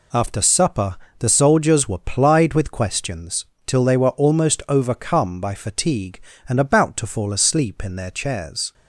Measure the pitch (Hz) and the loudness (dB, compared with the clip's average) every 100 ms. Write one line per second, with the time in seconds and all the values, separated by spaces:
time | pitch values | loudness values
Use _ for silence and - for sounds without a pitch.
0 | _ 123 113 107 - - 185 - 98 90 | _ -4 -2 0 0 2 2 2 -4 -6
1 | - _ 113 - 143 160 156 156 - 90 | -18 _ 0 4 6 6 4 2 2 -6
2 | - - 139 160 165 151 151 - 107 - | -4 2 4 6 4 2 -2 -2 -2 -2
3 | - 82 85 - - _ - 127 127 127 | -8 -12 -8 -10 -10 _ -2 0 2 2
4 | 131 - 143 160 160 - - 139 123 120 | 2 2 2 2 2 -2 0 0 0 -6
5 | - 165 98 90 98 98 113 - 170 123 | -2 0 0 -4 -6 -6 -8 -4 -4 -4
6 | 92 - - - - 123 139 220 170 - | -6 -14 -20 -20 -4 0 4 4 2 -2
7 | 107 - 104 101 - 160 117 - 101 92 | -8 -6 -4 -2 0 0 -4 -6 -8 -8
8 | 92 - 139 117 78 - - _ | -10 -8 -8 -8 -8 -10 -10 _